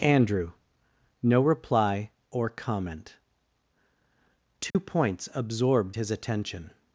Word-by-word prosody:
Andrew 105 - +4 0.7
no 120 +1 +6
reply 110 -9 +2 0.2
or 120 -2 -1
comment 95 -8 -6 1.5
Two 195 - 0
points 160 - -1
absorbed 115 -4 +1
his 110 -1 -3
attention. 105 -6 -5
115 Hz, 85 wpm, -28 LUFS, 100-130 Hz, 1.5 s, no